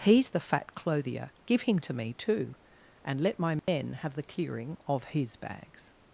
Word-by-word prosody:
He's 235 +5 +9
the 175 - +1
fat - - -1
clothier; 145 -6 -2
give 245 0 +4
him 220 -8 +4
to 145 - -3
me 115 -2 -4
too, 215 - 0 0.5
and 140 0 -2
let 195 +6 +3
my 165 -2 +2
men 150 -5 -1
have 155 -2 -4
the 150 - -5
clearing 150 -1 -5
of 140 -2 0
his 130 -8 -1
bags. - - -12
155 Hz, 185 wpm, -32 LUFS, 135-185 Hz, 0.5 s, He's